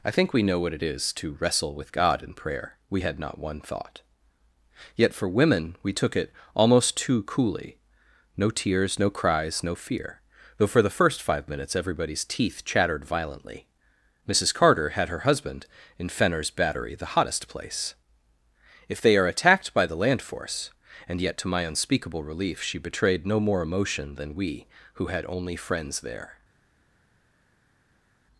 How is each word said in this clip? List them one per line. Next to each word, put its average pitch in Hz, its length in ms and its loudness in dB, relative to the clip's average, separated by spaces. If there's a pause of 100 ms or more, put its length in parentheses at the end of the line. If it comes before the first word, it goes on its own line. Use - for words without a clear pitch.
I 107 80 -2
think 185 220 2
we 117 100 4
know 92 160 2
what 85 140 -2
it 78 80 -8
is 73 320 -4
to 73 260 -8
"wrestle 82 360 -2
with - 160 -12
God 82 320 2
in - 100 -16
prayer"; - 420 -8 (140)
we 95 120 0
had 82 200 -4
not 78 180 -8
one 76 220 -8
thought. - 420 -10 (960)
Yet 113 180 4
for - 140 -4
women, 92 560 2
we 101 80 0
took - 240 -2
it - 160 -2 (240)
almost - 400 6
too 120 280 0
coolly. - 560 -2 (580)
No 98 120 2
tears, 95 480 0
no 101 140 2
cries, 80 500 0
no 85 140 -2
fear, - 460 -8 (360)
though 104 120 4
for 123 120 8
the 101 80 4
first 165 320 2
five 71 280 -2
minutes 71 260 -6
everybody's 82 480 -2
teeth - 400 -2
chattered 85 420 0
violently. - 600 -6 (580)
Missus 95 280 0
Carter 80 380 4
had 87 180 -2
her 85 100 -6
husband 90 480 0 (300)
in 87 100 -6
Fenner's 85 440 0
battery, 71 440 -2
the - 220 -4
hottest - 320 0
place - 460 -10 (920)
if - 160 -6
they 110 120 8
are 92 120 6
attacked 175 480 4
by 92 100 4
the 80 120 -6
land 113 220 2
force, - 520 -10 (360)
and 87 140 -4
yet 87 160 -2
to - 100 -6
my 90 140 0
unspeakable 82 640 -2
relief 80 400 -4
she - 160 -6
betrayed 85 480 0
no 107 120 2
more 104 220 2
emotion 80 540 -2
than 73 180 -8
we 80 320 -4 (300)
who 92 120 -4
had 90 200 -4
only 90 300 -6
friends 80 420 -4
there. - 400 -12 (2000)